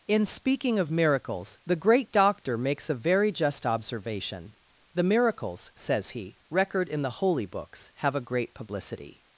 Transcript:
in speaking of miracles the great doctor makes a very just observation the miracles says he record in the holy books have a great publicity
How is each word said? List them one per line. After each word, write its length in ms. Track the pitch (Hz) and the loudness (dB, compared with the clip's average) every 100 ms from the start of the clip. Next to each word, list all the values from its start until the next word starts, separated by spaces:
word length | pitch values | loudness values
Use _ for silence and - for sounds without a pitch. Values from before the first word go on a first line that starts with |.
| - | 2
in 180 | 214 | 2
speaking 540 | 208 - 262 269 254 214 | 2 -2 0 0 2 0
of 120 | 156 | 2
miracles 680 | 165 160 139 - 95 98 - | 4 4 4 0 -6 -6 -14
the 100 | - | -2
great 360 | 175 190 247 226 | 2 6 4 4
doctor 460 | 208 196 202 - 117 | 4 4 4 -2 0
makes 320 | 131 143 - | 0 -2 -4
a 60 | |
very 360 | 127 156 190 208 | -2 2 2 2
just 340 | 160 147 - | 2 -2 0
observation 880 | 123 113 110 113 101 104 - 92 90 - _ _ _ | -2 -2 -2 -8 -6 -6 -6 -10 -14 -20 _ _ _
the 100 | 175 | -2
miracles 680 | 180 220 240 - 104 87 - | 2 4 2 0 -8 -8 -14
says 340 | - - 120 - | -12 -2 -2 -2
he 280 | 120 98 - _ | -10 -10 -14 _
record 400 | 165 196 196 180 | -2 0 -2 -2
in 120 | 151 | -2
the 200 | 135 - | -4 -2
holy 240 | 190 156 | 0 0
books 460 | 98 98 71 - - | -2 -8 -12 -18 -20
have 200 | - 143 | -4 -2
a 60 | 139 | -2
great 320 | 123 123 120 | -2 -4 -4
publicity 720 | - 110 101 - - 73 - _ | -10 -8 -8 -8 -12 -12 -18 _